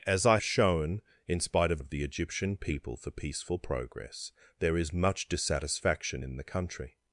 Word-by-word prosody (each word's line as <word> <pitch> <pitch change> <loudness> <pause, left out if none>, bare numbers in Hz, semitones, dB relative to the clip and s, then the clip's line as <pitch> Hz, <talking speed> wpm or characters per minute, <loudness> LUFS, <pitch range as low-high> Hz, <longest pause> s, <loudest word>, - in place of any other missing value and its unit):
As 95 -1 +4
I 110 -2 +9
shown, 90 0 +3 0.3
in 90 - 0
spite 85 0 +3
of 80 -4 0
of 70 +1 -12
the 75 -2 -4
Egyptian 85 +7 -2
people 75 -7 -5
for - - -10
peaceful 85 +4 -4
progress, 60 -7 -6 0.3
there 80 +1 +2
is 85 -3 0
much 95 +2 +1
dissatisfaction 65 - 0
in 65 0 -8
the 70 - -9
country. 90 -8 -6
85 Hz, 170 wpm, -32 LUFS, 75-95 Hz, 0.3 s, I